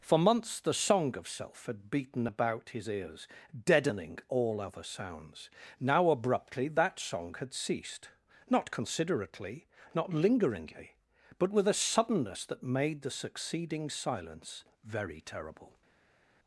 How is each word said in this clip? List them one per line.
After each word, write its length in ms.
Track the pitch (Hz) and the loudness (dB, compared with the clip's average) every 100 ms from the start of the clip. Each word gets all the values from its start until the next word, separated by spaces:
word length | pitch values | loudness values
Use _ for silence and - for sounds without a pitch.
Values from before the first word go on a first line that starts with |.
For 180 | - 160 | 6 6
months 400 | 180 233 - - | 8 4 0 -4
the 160 | - | -2
song 420 | - - 202 143 92 | -2 4 4 4 -2
of 120 | - | -10
self 380 | - 85 - - | -10 -12 -10 -10
had 240 | 107 101 | -10 -4
beaten 360 | 147 131 127 | -4 -2 -2
about 460 | 117 107 117 113 - | -2 0 0 0 -8
his 200 | 117 101 | -8 -6
ears, 380 | 101 85 80 - - - 127 | -6 -6 -12 -18 -20 -16 -4
deadening 560 | 135 156 131 101 80 - - | 6 6 6 -2 -6 -12 -2
all 320 | 127 117 107 | 0 2 0
other 240 | 95 85 | -4 -8
sounds; 680 | - - 95 78 76 - - - - - | -12 -10 -10 -10 -14 -18 -20 -20 -20 -4
now 300 | 127 156 175 | 2 6 6
abruptly 580 | 139 123 127 - - 139 | 4 2 0 0 -4 0
that 320 | 156 180 - | 4 2 0
song 340 | - 92 85 - | -8 -6 -8 -10
had 140 | 131 | -10
ceased 560 | - - 139 - - - _ _ - - | -8 -4 -4 -6 -14 -18 _ _ -20 0
not 220 | 247 - | 0 0
considerately, 960 | - 110 - 165 143 95 - 98 139 _ _ - | -6 -4 -2 0 0 -2 -8 -10 -10 _ _ -6
not 200 | 165 175 | -4 0
lingeringly, 840 | 156 185 254 156 95 78 - 90 _ _ _ _ - | 4 4 6 2 0 -8 -14 -18 _ _ _ _ -2
but 120 | 185 | 2
with 160 | 208 196 | 4 4
a 80 | |
suddenness 720 | - - - 233 208 104 - - | 2 4 4 4 2 0 -6 -8
that 160 | - | -8
made 400 | 131 131 151 151 | -2 0 0 -2
the 80 | 135 | -6
succeeding 800 | - 107 - - 165 170 156 151 | -6 -8 -8 -6 -6 -4 -4 -4
silence 760 | - 156 113 82 80 - - - _ | -4 -4 -4 -6 -14 -14 -16 -18 _
very 360 | 110 107 98 78 | -8 -6 -6 -8
terrible. 560 | - 98 78 - - _ _ _ _ _ _ _ | -10 -10 -10 -14 -20 _ _ _ _ _ _ _